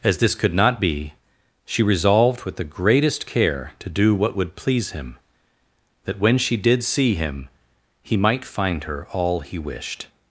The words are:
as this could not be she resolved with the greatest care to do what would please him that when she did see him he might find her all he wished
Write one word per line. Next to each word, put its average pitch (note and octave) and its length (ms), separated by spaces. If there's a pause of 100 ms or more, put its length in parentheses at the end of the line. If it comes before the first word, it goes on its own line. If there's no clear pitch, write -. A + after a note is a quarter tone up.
as G2 140
this A2 180
could F2+ 180
not G#2+ 260
be D2+ 360 (500)
she - 180
resolved G#2 600
with F2+ 120
the F#2 80
greatest A2+ 640
care D2 540
to - 100
do G2+ 260
what G#2 200
would F#2 200
please B2 360
him B1+ 260 (880)
that G2 140
when A2 180
she B2 200
did A#2 260
see C3 320
him C#2 340 (520)
he - 160
might A2+ 260
find F2+ 420
her D2+ 260
all F2 300
he E2+ 180
wished C#2 480 (240)